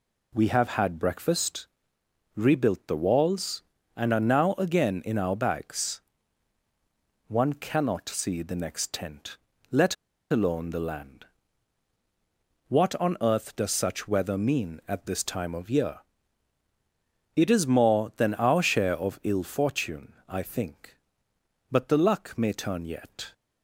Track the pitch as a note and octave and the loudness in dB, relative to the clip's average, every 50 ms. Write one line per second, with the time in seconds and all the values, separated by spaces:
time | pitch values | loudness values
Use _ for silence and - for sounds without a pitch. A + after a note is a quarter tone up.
0 | _ _ _ _ _ _ - A2+ A2 G2+ A#2+ B2 A#2+ - - - G#2 F#2 E2+ D#2+ | _ _ _ _ _ _ 0 2 2 4 4 2 2 2 0 0 0 0 0 0
1 | F2+ F2+ F2+ - - - E3+ - - - - - - _ _ _ _ _ _ _ | -2 -2 -2 0 -2 0 0 0 -2 -6 -6 -10 -16 _ _ _ _ _ _ _
2 | _ _ _ _ _ _ _ G#2 G#2+ C3 D#3 C3+ B2+ A2+ F#2 - _ - E2+ D#2 | _ _ _ _ _ _ _ 0 4 4 4 4 4 0 0 0 _ -6 -4 0
3 | E2 F#2 A#2 C#3 D#3 E3+ G3 F#3 - - - - _ _ _ _ _ _ _ - | 2 2 4 4 4 2 0 -2 -6 -8 -8 -10 _ _ _ _ _ _ _ -4
4 | A#2 A#2 A2+ A2 A2 A2+ B2+ C#3+ D#3+ F#3 G3 - F#3+ F3 E3 F3+ C#3+ G#2+ F#2 F#2 | 0 0 2 2 2 4 4 4 4 2 2 0 -2 0 2 2 2 2 0 -2
5 | - G#2+ A2 G#2+ F#2 F#2 F#2+ G#2+ B2+ A2 E2 C#2+ - - - - - - - - | -4 -2 -2 0 0 0 0 0 0 -2 -2 -4 -8 -10 -8 -6 -6 -6 -8 -12
6 | _ _ _ _ _ _ _ _ _ _ _ _ _ _ _ _ _ _ _ _ | _ _ _ _ _ _ _ _ _ _ _ _ _ _ _ _ _ _ _ _
7 | _ _ _ _ _ _ A2 A2+ C3 D3 C#3+ C#3+ - - - D#3 D3 B2 G2 - | _ _ _ _ _ _ 0 2 2 2 0 -6 -8 -2 -2 0 0 0 -2 -4
8 | _ - - - - G2+ F2+ E2 E2 E2 F2+ F2 E2+ D#2 - - - - - - | _ -10 -10 -6 -4 -4 -4 -4 -4 -6 -6 -6 -6 -6 -6 -8 -8 -8 -8 -10
9 | - D#2 D2+ C#2+ _ - - _ _ _ _ _ _ _ - C3 E3+ F3+ - _ | -10 -12 -12 -14 _ -20 -20 _ _ _ _ _ _ _ 4 4 4 4 2 _
10 | _ _ _ _ _ _ C#3+ A#2 G2+ F2 E2+ E2 E2 E2 E2 E2+ E2 D#2+ D#2+ D2 | _ _ _ _ _ _ 0 2 2 2 0 -2 -4 -4 -4 -2 -2 -4 -4 -8
11 | C#2 C2+ C2 A#1+ - _ _ _ _ _ _ _ _ _ _ _ _ _ _ _ | -10 -16 -20 -20 -20 _ _ _ _ _ _ _ _ _ _ _ _ _ _ _
12 | _ _ _ _ _ _ _ _ _ _ _ _ _ _ B2 C#3+ F3 F#3 - - | _ _ _ _ _ _ _ _ _ _ _ _ _ _ 4 4 4 4 2 0
13 | F3 F3+ F3+ - A2+ A2+ A2 A2 - - - - G#2+ G2 - - - F#2 - - | 0 0 0 2 2 2 2 2 0 -6 -4 -4 -2 -2 0 -2 -2 -2 -4 -6
14 | - - G#2 G2 F2+ G2 G2 G2 G2+ B2 D3 C#3 G#2 E2+ D#2+ D2+ _ - G2 F#2 | -2 0 2 2 2 0 -2 0 0 0 0 0 -2 -4 -8 -12 _ -8 -8 -6
15 | _ G#2+ F#2 - - - - F#2+ F2 E2+ E2+ E2+ F#2 G#2+ B2 D3 B2 D#2+ D2 - | _ -6 -6 -4 -6 -6 -4 -4 -4 -4 -6 -8 -6 -2 -2 0 0 -2 -6 -12
16 | _ _ _ _ _ _ _ _ _ _ _ _ _ _ _ _ _ _ _ _ | _ _ _ _ _ _ _ _ _ _ _ _ _ _ _ _ _ _ _ _
17 | _ _ _ _ _ _ _ D#3 E3 D#3+ A#3 A3 E3 C3 B2+ B2+ A#2+ A2+ G#2+ G#2+ | _ _ _ _ _ _ _ 2 4 4 4 2 4 4 4 4 6 6 4 2
18 | A2 A2+ _ - A#2 G#2 G#2 - A2+ B2 D3 F3 E3+ - - A#2 G2 F#2 F2 D#2+ | 0 -4 _ 0 0 0 0 2 2 2 2 2 2 0 0 2 2 0 0 0
19 | F2+ G2 - - - G#2 G2+ F#2+ E2+ - - - C#3+ C#3+ - - - - D#2+ C#2+ | -2 -4 -4 -4 -2 -2 -2 -2 -2 -4 -2 -2 -2 -2 -2 -4 -6 -6 -10 -12
20 | C2+ - - _ _ - F#2 F#2+ F2 - - C3 G#2+ D#2+ D2 _ - - _ _ | -14 -20 -20 _ _ -8 -6 -6 -6 -6 -6 -6 -6 -6 -8 _ -20 -20 _ _
21 | _ _ _ _ _ _ _ _ _ _ _ _ _ _ B2+ B2+ - - D3+ D3 | _ _ _ _ _ _ _ _ _ _ _ _ _ _ -2 -2 0 2 2 2
22 | E3 G#3 G#3 - _ - - - A2+ G#2+ G2+ - - G#2 F#2+ F2 E2 E2 D#2+ - | 4 2 2 0 _ -10 -4 -2 -2 -2 -2 -4 -6 -6 -6 -6 -6 -8 -10 -10
23 | - - _ - - - _ _ _ _ _ _ | -12 -16 _ -16 -16 -16 _ _ _ _ _ _